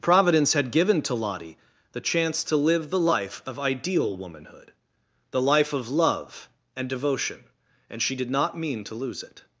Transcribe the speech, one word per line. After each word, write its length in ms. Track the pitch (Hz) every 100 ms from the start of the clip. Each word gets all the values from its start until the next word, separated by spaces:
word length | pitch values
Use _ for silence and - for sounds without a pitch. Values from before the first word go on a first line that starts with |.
Providence 520 | - 185 180 160 147
had 180 | 156 131
given 320 | 151 190 185
to 100 | -
Lottie 440 | 120 107 87 82 80 _ _ _
the 100 | 123
chance 420 | - 170 165 160
to 120 | - 151
live 320 | 151 165 151
the 100 | 185
life 440 | 165 113 98 -
of 140 | - 123
ideal 580 | 139 135 180 180 117 95
womanhood, 540 | 90 78 73 - - _ _ _ _ _ _
the 120 | 131
life 320 | 131 151 147
of 160 | 143 113
love 600 | 147 160 92 73 - - _ _
and 140 | - 131
devotion, 540 | 131 143 127 - - - _ _ _ _
and 120 | 113
she 140 | -
did 160 | 131 123
not 260 | 139 165 170
mean 260 | 160 113
to 100 | 104
lose 260 | 113 131 95
it. 220 | - - _ _